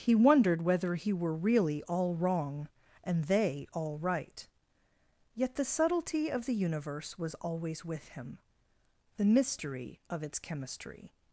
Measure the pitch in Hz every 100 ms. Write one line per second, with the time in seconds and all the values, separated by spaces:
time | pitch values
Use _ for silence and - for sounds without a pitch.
0 | - 226 247 294 190 165 165 180 180 175
1 | 214 185 170 160 190 233 165 147 - 175
2 | 180 170 180 180 143 147 147 _ _ -
3 | - 170 151 202 202 143 - 170 156 151
4 | 175 175 - - - _ _ _ _ _
5 | _ _ _ 226 254 269 269 - 330 349
6 | 330 311 311 240 233 226 175 156 147 147
7 | - - 165 - 170 165 165 156 165 156
8 | - - 131 - _ _ _ _ _ _
9 | _ - 202 233 262 - 147 131 123 -
10 | _ 165 151 - - 147 131 - - -
11 | - _ _